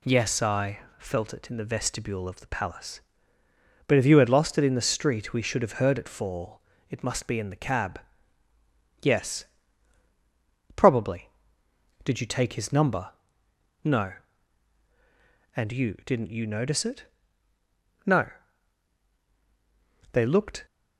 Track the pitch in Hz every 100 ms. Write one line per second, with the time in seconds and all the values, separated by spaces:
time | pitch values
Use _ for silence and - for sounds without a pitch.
0 | 131 127 107 - 110 101 101 98 - _
1 | - 120 104 90 - 120 107 113 - -
2 | 107 98 92 90 - - 98 - - -
3 | _ _ _ _ _ _ _ _ - 139
4 | 127 151 120 135 160 - 139 127 - -
5 | 151 110 - 120 - 135 117 - 131 135
6 | - - 101 87 87 - _ _ _ -
7 | 127 - - 117 104 92 - 127 98 -
8 | _ _ _ _ _ _ _ _ _ _
9 | 143 107 - - - _ _ _ _ _
10 | _ _ _ _ _ _ _ - 196 127
11 | 101 87 - _ _ _ _ _ _ _
12 | - 120 113 - 123 - 104 139 151 92
13 | 87 _ _ _ _ _ _ _ 156 123
14 | 95 - _ _ _ _ _ _ _ _
15 | _ _ _ _ _ - 107 120 120 -
16 | - 120 113 113 110 107 131 147 226 277
17 | - _ _ _ _ _ _ _ _ _
18 | - 180 - - _ _ _ _ _ _
19 | _ _ _ _ _ _ _ _ _ _
20 | - 127 117 185 - - - _ _